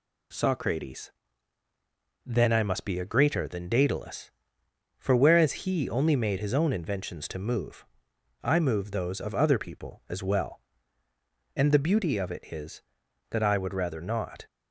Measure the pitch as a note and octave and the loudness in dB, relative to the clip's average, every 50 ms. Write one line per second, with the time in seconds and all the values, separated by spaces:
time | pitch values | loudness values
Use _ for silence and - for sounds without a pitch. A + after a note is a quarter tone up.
0 | _ _ _ _ _ _ - - - C#3 C3 - - G#2 E2 D#2+ D2 C2+ - - | _ _ _ _ _ _ -4 -2 0 0 0 0 -2 -2 -2 -2 -4 -8 -12 -14
1 | - - _ _ _ _ _ _ _ _ _ _ _ _ _ _ _ _ _ _ | -16 -18 _ _ _ _ _ _ _ _ _ _ _ _ _ _ _ _ _ _
2 | _ _ _ _ _ B2+ A2+ A#2+ A#2 A#2 A2+ A2+ G#2+ G2+ F#2+ - - - F2+ F2+ | _ _ _ _ _ -2 2 2 4 4 4 2 2 0 -2 -2 -2 -4 -4 -4
3 | F#2 G2+ - - D3 D3 - F#2 D#2 C#2+ - F2 F2 F2+ A2 B2+ C#3+ C3 F2 C#2 | -4 -2 0 2 2 2 0 -2 -4 -4 -6 -8 -4 0 2 2 2 2 0 -4
4 | G#1 - - - - - _ _ _ _ _ _ _ _ _ _ _ _ _ _ | -6 -10 -14 -14 -16 -18 _ _ _ _ _ _ _ _ _ _ _ _ _ _
5 | - - B2+ A#2+ C3 D#3 E3+ E3+ E3 C#3+ - - - F#3+ F#3 F3 C#3+ D2+ F#2 B2+ | 0 2 4 6 6 6 8 6 6 4 0 -4 -4 -2 0 0 -2 0 0 0
6 | D3 D#3+ D3+ B2+ A2+ G#2 G2 F2 G#2 G2+ A2 C#3+ E3 D#3 A2+ F2 E2 F2+ G2+ F#2+ | 2 2 2 2 2 0 0 -2 -2 0 0 0 2 0 0 -2 -2 -4 -4 -4
7 | F2+ - F2+ D#2 - - - F#2 F#2+ A2+ B2 G#2 D2+ - - - - _ _ _ | -4 -8 -10 -10 -10 -8 -6 -4 -2 -2 -2 -2 -4 -6 -12 -18 -20 _ _ _
8 | _ _ _ _ _ _ _ _ - A#2+ C#3+ E3+ E3 C#3 A2+ G2+ F#2+ G#2 G2 G2 | _ _ _ _ _ _ _ _ -2 0 2 2 2 2 2 0 0 -2 -2 -2
9 | F2+ F2+ F#2+ - - G2+ G#2+ G2+ C#3+ D3+ C3+ G#2+ - F2+ D#2+ _ - C2+ - - | -2 -2 -4 -4 -6 -4 0 0 2 4 2 0 0 -8 -10 _ -12 -14 -14 -16
10 | _ _ - F#2 - F#2+ G2+ G2 D2+ A1+ - - _ _ _ _ _ _ _ _ | _ _ -8 -4 -2 0 0 0 0 -2 -8 -16 _ _ _ _ _ _ _ _
11 | _ _ _ _ _ _ _ _ _ _ _ - C#3 D3 C#3+ C#3+ C3+ D#3+ G3 A3 | _ _ _ _ _ _ _ _ _ _ _ 2 2 4 4 4 4 4 2 2
12 | - D#3+ B2 G2 F#2 F2+ F2+ - - - E2 D#2 D2+ D#2 - - _ _ _ _ | 2 0 0 0 0 -2 -4 -8 -8 -8 -8 -8 -8 -8 -12 -18 _ _ _ _
13 | _ _ _ _ _ _ - A2 G#2+ G#2 G#2 G2 F#2+ F2+ F#2+ F#2+ F2+ F2 E2 D#2+ | _ _ _ _ _ _ -2 0 2 2 2 2 0 -2 0 0 -2 -2 -2 -6
14 | E2 F#2+ A#2 A2+ F#2+ - - - - _ _ _ _ _ | -4 -2 -2 -2 -4 -6 -8 -16 -18 _ _ _ _ _